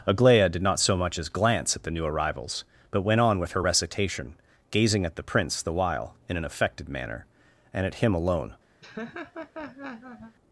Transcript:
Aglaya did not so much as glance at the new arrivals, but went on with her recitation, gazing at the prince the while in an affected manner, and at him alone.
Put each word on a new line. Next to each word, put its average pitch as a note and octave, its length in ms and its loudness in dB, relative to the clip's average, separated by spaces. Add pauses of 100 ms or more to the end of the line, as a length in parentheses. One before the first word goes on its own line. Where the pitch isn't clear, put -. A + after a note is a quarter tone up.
Aglaya G#2+ 420 8
did F2 140 -2
not F#2 160 2
so - 180 2
much F2+ 220 -2
as D#2 100 -8
glance G2 460 0
at - 80 -12
the D#2+ 80 -6
new E2 140 -4
arrivals, D2+ 580 -4 (260)
but G2+ 140 0
went G#2+ 180 4
on A2 180 4
with E2+ 120 -4
her F#2 120 -2
recitation, F2 760 -2 (340)
gazing G#2+ 340 2
at D#2+ 120 -4
the - 80 -10
prince - 380 -2
the E2+ 100 -4
while E2 420 -2 (140)
in F2 80 -4
an D#2+ 80 -4
affected - 440 -4
manner, A#1+ 380 -8 (460)
and F#2+ 140 -2
at F#2+ 100 -4
him A2+ 180 2
alone. E2 400 -2 (2000)